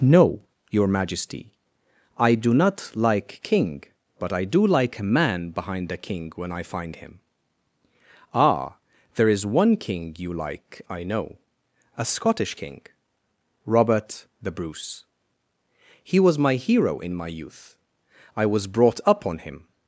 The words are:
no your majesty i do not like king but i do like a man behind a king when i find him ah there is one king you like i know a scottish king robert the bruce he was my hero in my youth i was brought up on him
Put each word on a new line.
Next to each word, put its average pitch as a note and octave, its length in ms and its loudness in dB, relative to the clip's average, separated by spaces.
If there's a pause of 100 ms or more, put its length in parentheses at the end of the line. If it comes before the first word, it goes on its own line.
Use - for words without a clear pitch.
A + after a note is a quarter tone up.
no C3 380 6 (300)
your G#2 160 4
majesty F#2+ 640 -4 (640)
i A#2+ 160 4
do A#2 220 2
not F#3+ 400 0
like A2 480 0
king F#2 400 -2 (340)
but F2+ 160 -4
i F#2 120 -2
do E3+ 200 2
like C#3 320 0
a G#2 60 -6
man G2 480 0
behind F2+ 400 -6
a F2 60 -6
king E2 380 -10
when F2 160 -8
i F2 120 -8
find E2+ 320 -10
him D2+ 240 -20 (1120)
ah G#2 440 2 (360)
there A2 160 4
is G2+ 160 0
one F#3 320 2
king E2+ 400 -8
you F2 160 -8
like D2+ 560 -10
i F2 140 -8
know F#2+ 340 -6 (640)
a C3 60 -4
scottish - 500 -2
king C#2+ 280 -14 (840)
robert A2 600 0 (160)
the F#2+ 100 -8
bruce D#2+ 520 -12 (1000)
he - 160 0
was F3+ 220 4
my C#3 160 2
hero B2+ 440 0
in F2 140 -8
my E2+ 140 -8
youth D#2+ 480 -14 (640)
i G#2+ 80 0
was G#2 220 0
brought A#2 380 4
up G3+ 200 4
on E2 140 -4
him C#2+ 280 -16 (220)